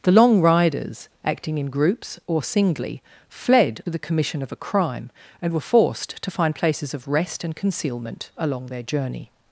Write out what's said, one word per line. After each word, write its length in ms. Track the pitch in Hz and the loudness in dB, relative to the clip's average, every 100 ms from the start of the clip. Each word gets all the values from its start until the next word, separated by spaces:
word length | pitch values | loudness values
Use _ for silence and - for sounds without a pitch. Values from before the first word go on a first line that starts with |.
The 80 | - | 6
"long 300 | 196 240 208 | 6 8 6
riders," 680 | 165 170 170 127 131 123 - _ | 6 4 4 0 -8 -12 -18 _
acting 320 | - 147 - 151 | -4 -4 -4 -4
in 120 | 139 | -2
groups 500 | 131 156 233 - - | 2 2 0 -8 -14
or 160 | - 160 | -4 -4
singly, 640 | - 208 196 156 - 123 _ - _ | 0 0 2 0 -4 -8 _ -20 _
fled 560 | - - 254 147 110 - | -8 4 4 4 0 -6
the 100 | 160 | -6
commission 440 | - 160 147 147 | -2 -2 0 -4
of 100 | 135 | -8
a 40 | - | -10
crime 540 | - 202 160 117 117 _ - _ | -2 0 0 -4 -10 _ -20 _
and 120 | 170 | -4
were 80 | 165 | -4
forced 600 | - 240 160 120 - - | 4 4 4 -2 -12 -10
to 80 | - | -8
find 240 | - 160 | 0 0
places 380 | 151 165 147 139 | 2 -2 -2 -6
of 160 | 135 127 | -8 -2
rest 340 | 143 180 - | -2 -2 -6
and 140 | 160 156 | -8 -4
concealment 720 | 196 - 139 120 117 - - - | -4 -2 -4 -4 -8 -10 -14 -6
along 300 | 151 127 127 | -4 -4 -6
their 160 | 123 | -10
journey. 500 | 117 147 131 123 113 _ _ | -4 -2 -2 -6 -12 _ _